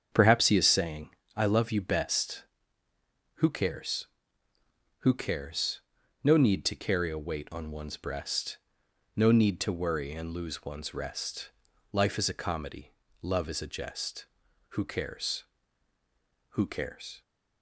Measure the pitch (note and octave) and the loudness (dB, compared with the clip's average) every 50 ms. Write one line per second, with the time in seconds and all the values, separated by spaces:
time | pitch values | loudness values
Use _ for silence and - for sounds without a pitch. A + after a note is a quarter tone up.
0 | _ _ _ - G2+ G#2+ A#2 A2+ - - G#2+ F#2+ E2 - - G2+ F2 E2 D2+ D2+ | _ _ _ 8 8 8 8 8 6 4 4 6 6 4 4 2 0 -2 -6 -8
1 | D2+ - _ _ _ _ _ G#2+ A2 G#2 G#2 A2 A#2 - A2 G#2 F#2 - G2 E2+ | -10 -14 _ _ _ _ _ 0 2 4 4 2 2 2 -2 -2 0 0 0 -2
2 | - - - - - - - - - _ _ _ _ _ _ _ _ _ _ _ | 0 -2 -2 -4 -4 -6 -10 -16 -16 _ _ _ _ _ _ _ _ _ _ _
3 | _ _ _ _ _ _ _ - - - - - G2+ F2 D2+ - - - - - | _ _ _ _ _ _ _ 2 2 2 2 0 -2 -2 -2 -4 -8 -6 -8 -8
4 | - _ _ _ _ _ _ _ _ _ _ _ _ _ _ _ _ _ _ _ | -8 _ _ _ _ _ _ _ _ _ _ _ _ _ _ _ _ _ _ _
5 | - B2+ B2+ - - - F2 D2 C#2 D2 - - - - - - _ _ _ _ | 0 0 0 0 -2 -4 -4 -4 -4 -8 -6 -4 -4 -4 -6 -10 _ _ _ _
6 | _ _ _ _ - C#3+ D#3 D#3+ C#3 G#2+ G2 E2 - - - - - - G2 F2 | _ _ _ _ 2 4 6 6 6 6 4 2 0 -6 -6 -4 -2 0 0 0
7 | F2 E2 D#2 D#2 D2+ E2 D#2+ D2+ D2 - F2 E2 D#2 D2+ D2+ D2+ D2+ D2+ - - | 0 -2 -4 -4 -4 -4 -6 -6 -6 -8 -8 -8 -8 -6 -8 -8 -8 -8 -10 -8
8 | - C#2+ C#2 C#2+ - - - - - - - _ _ _ _ _ _ _ _ _ | -8 -6 -6 -6 -6 -4 -4 -4 -4 -6 -12 _ _ _ _ _ _ _ _ _
9 | _ _ _ G#2+ A2 A2+ A#2 A#2 A2 G#2 F#2 - - A2 F2+ E2+ F2+ E2+ E2 D2+ | _ _ _ 4 6 6 8 8 6 4 2 0 -2 -4 -2 -2 0 0 0 -2
10 | C#2+ C#2 D#2 D#2+ D#2+ E2 E2 F2 E2+ E2 D2+ - _ D2 D2 D2+ D2+ - - C#2 | -2 -4 -6 -6 -6 -6 -6 -6 -6 -6 -8 -8 _ -10 -8 -8 -10 -8 -6 -6
11 | C#2 C2+ - - - - - - - - _ _ _ _ _ _ _ _ - G2+ | -6 -6 -6 -8 -8 -8 -8 -10 -14 -16 _ _ _ _ _ _ _ _ 0 2
12 | G2+ G2+ - - G2+ - E2 - - - E2+ D#2 D2 C#2+ - - - - _ _ | 2 2 0 -2 -2 -2 -4 -4 -4 -4 -4 -4 -6 -8 -10 -12 -16 -18 _ _
13 | _ _ _ _ - F2+ F#2 F2+ D#2+ D2+ D#2 - D#2+ D2+ - - C2 - - - | _ _ _ _ -4 -2 0 0 0 -2 -6 -6 -6 -8 -8 -8 -10 -8 -8 -8
14 | - - - - - _ _ _ _ _ _ _ _ _ - - G2 - - - | -10 -8 -10 -12 -18 _ _ _ _ _ _ _ _ _ -4 -4 -4 -2 -4 -4
15 | D#2 - - - - - - - - _ _ _ _ _ _ _ _ _ _ _ | -4 -6 -8 -8 -6 -6 -6 -6 -10 _ _ _ _ _ _ _ _ _ _ _
16 | _ _ _ _ _ _ _ _ _ _ - - G2+ - - - C#2+ B1+ - - | _ _ _ _ _ _ _ _ _ _ -2 -2 -2 -2 -2 -6 -6 -6 -8 -14
17 | - - - - _ _ _ _ _ _ _ _ | -16 -16 -16 -18 _ _ _ _ _ _ _ _